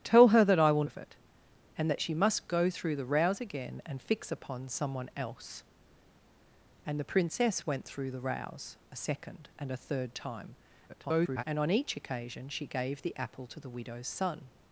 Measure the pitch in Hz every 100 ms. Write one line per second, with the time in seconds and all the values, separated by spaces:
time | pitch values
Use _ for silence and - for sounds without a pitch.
0 | - 233 247 226 196 175 156 151 143 -
1 | - - - - - - - - 160 -
2 | - 156 208 - - 170 180 - 165 143
3 | 127 147 170 196 220 139 127 127 - 131
4 | - 220 - 151 - 127 131 - 139 131
5 | 127 - 120 123 - - - - - -
6 | - - - _ - - - - - 147
7 | 143 196 170 - 240 - - 135 - -
8 | 135 127 127 127 120 - - - - 131
9 | - 143 - - 147 - 135 131 - 135
10 | 127 - 135 113 92 120 - - - -
11 | - 160 175 131 139 151 151 208 285 -
12 | - 123 120 123 135 - 135 131 131 139
13 | - - 123 - 127 - 139 123 120 120
14 | 123 - 190 151 131 - -